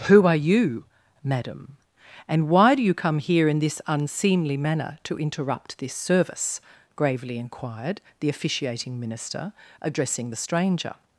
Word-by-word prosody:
"Who 200 0 +10
are 170 -2 +6
you, 155 - +2 0.4
madam? 135 +1 -5 0.5
And 160 -1 +1
why 200 +9 +9
do 275 - +1
you 190 -7 +3
come 160 -3 0
here 165 0 +3
in 150 0 +2
this 155 -1 -1
unseemly 155 +1 +1
manner 150 0 -2
to - - -6
interrupt 150 -3 -4
this 135 0 -8
service?" 180 -2 0 0.4
gravely 130 -4 -1
inquired 120 - -8 0.2
the 150 - 0
officiating 130 -5 -3
minister, 115 - -7 0.3
addressing 130 -6 -2
the 115 - -9
stranger. 170 +6 -1
150 Hz, 140 wpm, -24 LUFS, 130-175 Hz, 0.5 s, Who